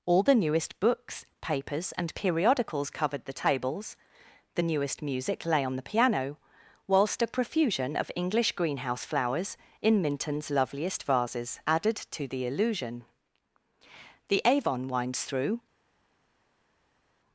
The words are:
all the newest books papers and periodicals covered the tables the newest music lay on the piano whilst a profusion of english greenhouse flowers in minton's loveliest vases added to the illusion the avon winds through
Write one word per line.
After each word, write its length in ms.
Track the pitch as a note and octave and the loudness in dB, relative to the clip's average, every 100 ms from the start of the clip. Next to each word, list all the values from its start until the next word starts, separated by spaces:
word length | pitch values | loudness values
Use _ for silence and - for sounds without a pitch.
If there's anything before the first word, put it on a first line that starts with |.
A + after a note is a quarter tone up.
all 180 | - F3 | 4 4
the 120 | G3 | 6
newest 440 | B3+ D#3+ D#3 - - | 4 4 2 -2 0
books 460 | G#3 - - - - _ | 0 0 -8 -16 -16 _
papers 500 | - C#3 - D3 F3+ | -2 -2 -2 -6 -4
and 220 | - E3 | -4 -4
periodicals 760 | - G3 E3 F#3+ C#4 - D3 C#3+ | -2 -2 2 2 2 0 -2 -4
covered 360 | - D#3 C#3 | -2 -2 -2
the 140 | - - | -8 -2
tables 580 | F3 C3+ B2+ E3+ - - _ _ - - _ | 0 2 0 -4 -10 -16 _ _ -20 -20 _
the 80 | - | -2
newest 420 | E3 D3+ C#3 - | 0 0 -2 -4
music 420 | D3 B2+ C3 - | -4 -2 -2 -4
lay 200 | E3+ D#3 | 0 0
on 100 | C3 | 0
the 140 | C3 - | -4 -2
piano 480 | G#3+ B3+ D#3+ C3+ D3 _ _ - _ - | 2 2 2 -2 -8 _ _ -20 _ 2
whilst 340 | F#3+ G#3 - | 4 4 0
a 60 | A#3 | -2
profusion 720 | - A#3 D#4 C#4+ - C3 D#3 | 0 0 2 2 2 0 -2
of 140 | - | -2
english 380 | - F3 A3 A#3 | -2 0 0 0
greenhouse 520 | - E3 C#3 B2+ B2 | 0 -2 0 -4 -4
flowers 520 | - D3 B2 C#3 G3 - - _ | -2 0 0 -2 -4 -10 -20 _
in 200 | G#3+ A3 | 2 4
minton's 500 | D#3+ C#3+ D#3 D3 D3 | 2 -2 -2 -4 0
loveliest 520 | C#3+ C3 C#3 E3+ - | 0 0 -2 -4 -4
vases 560 | - C3 A#2+ A#2+ A#2+ - - | 0 2 2 -4 -8 -6 0
added 300 | D#3+ G#3+ G#3+ - | 2 2 -2 -8
to 160 | - C3+ | -8 -6
the 180 | C3 | -4
illusion 600 | B2 D3 A#3 G#3 A#2+ A#2+ A#2+ _ _ _ _ _ _ _ - - - - _ | -2 0 0 -2 -6 -8 -12 _ _ _ _ _ _ _ -20 -20 -20 -20 _
the 120 | G3 | 2
avon 420 | A#3 C#4+ F3 B2+ C3 | 4 2 2 -2 -2
winds 380 | B2+ B2 B2+ | -2 -2 -4
through 360 | - C3 C#3+ A#3 _ _ _ _ _ _ _ _ _ _ _ _ _ _ _ _ _ | -4 -2 0 -2 _ _ _ _ _ _ _ _ _ _ _ _ _ _ _ _ _